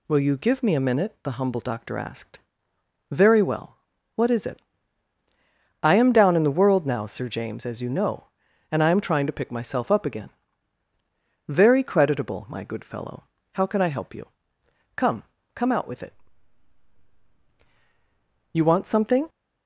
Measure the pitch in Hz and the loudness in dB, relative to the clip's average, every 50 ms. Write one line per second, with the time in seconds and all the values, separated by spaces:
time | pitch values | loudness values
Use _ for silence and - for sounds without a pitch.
0 | _ - 151 143 139 143 143 135 - 226 269 - - 220 165 139 135 131 123 139 | _ 0 0 0 2 0 -2 0 0 -2 0 0 0 0 0 0 0 0 0 0
1 | 185 220 _ _ _ 139 123 123 135 127 117 120 - 123 113 113 _ - 113 110 | -2 -4 _ _ _ -10 -6 -4 -4 -4 -4 -4 -6 -6 -8 -8 _ -10 -8 -8
2 | 104 95 - - - _ - - _ _ _ _ _ _ _ _ _ _ _ _ | -8 -10 -12 -16 -20 _ -20 -20 _ _ _ _ _ _ _ _ _ _ _ _
3 | _ _ 143 135 190 220 226 214 196 139 113 - - - _ _ _ _ _ _ | _ _ 2 4 6 6 6 4 2 0 -2 -6 -8 -14 _ _ _ _ _ _
4 | _ _ _ - 233 240 247 214 - - - _ _ _ _ _ _ _ _ _ | _ _ _ -2 0 0 0 -2 -2 -6 -12 _ _ _ _ _ _ _ _ _
5 | _ _ _ _ _ _ _ _ _ _ _ _ _ _ _ _ - 151 170 214 | _ _ _ _ _ _ _ _ _ _ _ _ _ _ _ _ 2 4 4 6
6 | 247 254 233 226 202 185 175 165 156 147 139 165 196 202 196 190 156 139 123 113 | 4 6 6 6 6 6 4 4 2 2 2 4 4 4 4 2 0 -2 -4 -4
7 | 107 107 - - 123 120 - 120 113 113 113 117 - 120 117 117 123 123 127 170 | -6 -8 -8 -8 -8 -6 -6 -6 -6 -8 -10 -8 -8 -10 -8 -6 -6 -4 -2 -2
8 | 208 151 - - _ _ _ _ _ _ _ _ _ _ 160 156 156 160 175 208 | -2 -2 -4 -6 _ _ _ _ _ _ _ _ _ _ 0 2 2 4 2 2
9 | - - 165 147 143 139 - - 135 _ 120 117 117 - - 127 117 - 202 208 | 0 0 -2 0 0 -2 -4 -6 -8 _ -6 -10 -8 -4 -6 -6 -2 0 -2 -2
10 | - 143 - 110 104 - _ _ _ _ _ _ _ _ _ _ _ _ _ _ | 0 -6 -8 -8 -14 -14 _ _ _ _ _ _ _ _ _ _ _ _ _ _
11 | _ _ _ _ _ _ _ _ _ - 143 151 196 233 254 269 262 - - 165 | _ _ _ _ _ _ _ _ _ -4 2 4 6 6 4 2 0 0 2 2
12 | 143 139 147 - 120 - 98 92 90 104 104 98 98 - 113 104 - _ - 104 | 2 2 2 -4 -4 -6 -8 -8 -8 -10 -12 -12 -10 -10 -10 -12 -10 _ -12 -10
13 | - - - - _ _ _ _ _ _ _ - 190 190 - 196 185 165 143 127 | -10 -12 -14 -16 _ _ _ _ _ _ _ -4 -4 -2 0 0 0 0 -2 -6
14 | 92 _ - - - _ _ _ _ _ _ _ _ _ _ _ _ _ _ - | -8 _ -12 -16 -16 _ _ _ _ _ _ _ _ _ _ _ _ _ _ -2
15 | 262 220 123 101 _ _ _ _ _ _ _ - 240 254 247 196 - - 123 - | -2 -2 -2 -4 _ _ _ _ _ _ _ -4 -2 -2 -2 -2 -4 -8 -10 -12
16 | - - _ - - - - - - _ _ _ _ - _ - - - _ - | -12 -16 _ -20 -20 -20 -20 -20 -20 _ _ _ _ -20 _ -20 -20 -20 _ -20
17 | - - _ - _ _ _ _ _ _ _ _ _ _ _ _ _ _ _ _ | -20 -20 _ -20 _ _ _ _ _ _ _ _ _ _ _ _ _ _ _ _
18 | _ _ _ _ _ _ _ _ _ _ _ 160 156 160 165 - - - - 220 | _ _ _ _ _ _ _ _ _ _ _ 2 4 4 4 2 2 0 0 0
19 | 220 - 247 262 311 320 _ _ _ _ _ _ _ | 2 2 2 0 0 -2 _ _ _ _ _ _ _